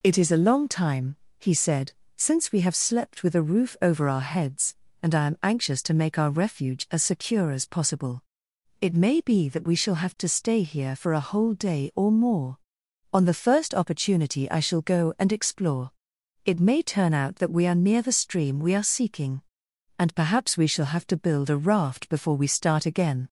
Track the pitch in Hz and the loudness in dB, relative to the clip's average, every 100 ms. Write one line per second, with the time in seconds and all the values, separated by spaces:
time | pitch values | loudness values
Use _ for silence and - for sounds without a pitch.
0 | 190 180 165 165 190 269 294 - 165 135 | 4 4 4 4 4 2 0 -2 0 0
1 | 131 143 - _ 202 156 - 139 135 _ | -4 -8 -20 _ -2 0 0 -2 -4 _
2 | - - - 330 - 208 175 - - 233 | -20 -6 0 0 0 0 0 0 -2 -2
3 | - - 180 170 156 208 254 - 180 151 | -4 -4 0 0 2 0 -2 0 0 2
4 | 143 131 135 175 143 139 - - - _ | 0 0 -2 -2 -4 -4 -6 -6 -20 _
5 | 165 156 147 160 190 233 - 131 - 160 | 0 0 0 -2 -2 -2 -2 -4 0 0
6 | 160 160 151 147 208 - 131 131 - 160 | 0 0 0 0 -2 -4 -6 -6 -6 -4
7 | - - - 226 165 135 - 175 151 147 | -2 -4 -2 0 0 -2 -4 -4 -2 -4
8 | 131 127 _ _ _ _ _ _ 185 170 | -6 -8 _ _ _ _ _ _ 0 2
9 | 196 320 - 208 143 160 165 175 - 170 | 2 2 2 2 2 -2 -2 -2 0 -2
10 | 180 - 175 - - 226 165 151 135 131 | -4 -4 -4 -2 0 0 0 -4 -4 -4
11 | 175 156 139 208 226 208 196 151 139 - | -2 -2 -2 0 0 0 -2 -2 -2 -2
12 | 202 220 240 196 131 135 _ _ _ _ | 2 2 2 0 -4 -10 _ _ _ _
13 | _ 190 180 170 - 285 320 - 170 160 | _ 2 2 2 2 2 2 -2 -2 -2
14 | - 185 147 143 135 160 147 165 156 175 | 0 0 0 -2 -2 -2 0 -2 0 0
15 | 165 - 196 220 - - 180 131 131 _ | 0 0 0 0 -4 -2 -2 -2 -6 _
16 | _ _ _ _ - 170 185 285 - 202 | _ _ _ _ -2 2 4 4 0 0
17 | 175 151 135 - 180 170 175 175 190 226 | 2 2 0 -2 -2 2 2 2 2 2
18 | 247 240 - 185 143 139 165 196 208 - | 0 -2 -2 -2 -2 -2 0 0 -2 -2
19 | 226 - 139 135 _ _ _ _ _ - | -4 -4 -6 -6 _ _ _ _ _ -2
20 | 175 - 156 226 - - 156 - 139 170 | 0 2 2 2 0 0 0 2 -2 -2
21 | - 165 175 143 139 147 165 214 143 127 | -2 -2 0 0 0 0 2 2 0 -6
22 | - 151 165 143 143 - 170 156 160 156 | -6 -4 0 0 0 0 2 2 0 0
23 | 170 131 131 | 0 0 -4